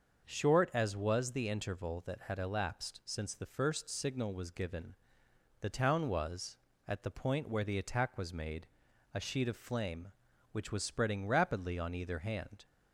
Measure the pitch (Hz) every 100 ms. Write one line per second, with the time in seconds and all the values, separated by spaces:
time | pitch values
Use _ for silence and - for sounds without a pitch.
0 | _ _ - - 147 160 175 120 110 98
1 | 104 113 123 131 110 104 104 90 85 85
2 | 90 92 - 95 92 104 90 - - -
3 | - - 104 - - - 139 156 - -
4 | 143 131 107 92 87 - 90 85 90 92
5 | _ _ _ _ _ _ 107 - 131 160
6 | 151 87 78 90 - - _ _ - 104
7 | - - 131 143 - 110 104 98 - 120
8 | 127 - 87 87 78 78 - _ _ _
9 | _ 101 - 135 120 110 - 120 98 82
10 | 87 _ _ _ _ 110 - 104 - -
11 | 110 101 98 139 180 104 90 87 85 90
12 | 90 87 98 104 - 101 - _ _